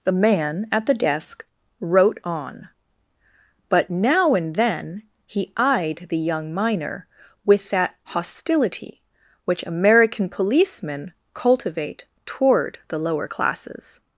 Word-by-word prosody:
The 185 - +1
man 185 -1 +1
at 220 0 0
the 275 - +3
desk 445 - -2 0.3
wrote 190 +3 +3
on, 165 -4 -8 1.0
but - - +3
now 265 - +3
and 160 -3 -2
then 215 -3 -2 0.2
he 195 -2 -6
eyed 180 - 0
the 165 - -1
young 160 -1 -3
miner 195 -3 -3 0.4
with 205 -1 +4
that 185 -2 0
hostility 285 - 0 0.4
which 180 -1 -1
American 210 +3 +4
policemen 195 - 0 0.2
cultivate 175 -11 -1 0.2
toward 265 -1 +1
the 160 - -5
lower 160 -1 -3
classes. - - -3
190 Hz, 115 wpm, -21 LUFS, 165-230 Hz, 1.0 s, with